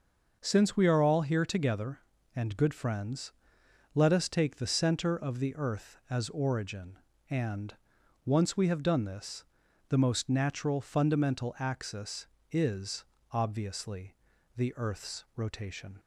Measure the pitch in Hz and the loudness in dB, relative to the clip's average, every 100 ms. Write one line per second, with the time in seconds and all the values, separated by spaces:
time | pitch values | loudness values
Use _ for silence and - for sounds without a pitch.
0 | _ _ _ _ - 196 208 - 185 156 | _ _ _ _ 2 4 4 6 6 8
1 | 147 160 143 160 165 196 139 104 110 143 | 6 4 2 0 0 0 0 -2 -4 -10
2 | _ _ _ - 117 98 147 - 123 104 | _ _ _ -6 -4 2 0 0 -4 -2
3 | 104 135 - _ _ _ _ _ _ 143 | -4 -8 -12 _ _ _ _ _ _ 2
4 | 156 180 - - 156 - 120 - 165 165 | 4 4 2 0 0 -2 -4 0 2 2
5 | 175 170 143 123 135 156 139 107 - - | 0 -2 -4 -2 -4 -2 -4 -4 -10 -20
6 | _ 123 110 160 135 120 98 101 90 95 | _ -4 -4 -2 0 0 -4 -10 -12 -18
7 | _ _ _ 135 117 101 101 - _ _ | _ _ _ -4 -2 -4 -8 -12 _ _
8 | _ _ - 147 170 - 185 165 156 156 | _ _ 2 4 4 2 2 2 2 0
9 | 101 98 - - _ _ _ _ _ 139 | -2 -8 -12 -16 _ _ _ _ _ 4
10 | 127 113 - 131 139 - 147 143 - 151 | 4 2 0 0 0 -2 -2 -2 -2 2
11 | 147 151 143 131 120 - 131 127 - 104 | 4 4 2 0 -6 -4 -6 -4 -8 -10
12 | 104 - - _ _ 160 151 98 98 - | -10 -12 -14 _ _ 0 0 -2 -8 -10
13 | _ _ _ 117 113 107 104 - - 95 | _ _ _ -2 -2 -2 -6 -8 -10 -10
14 | 92 _ _ _ _ 120 123 - 113 95 | -12 _ _ _ _ -4 -4 -2 -4 -4
15 | - - _ - 110 - 101 - 98 95 | -10 -14 _ -6 -6 -6 -10 -10 -14 -16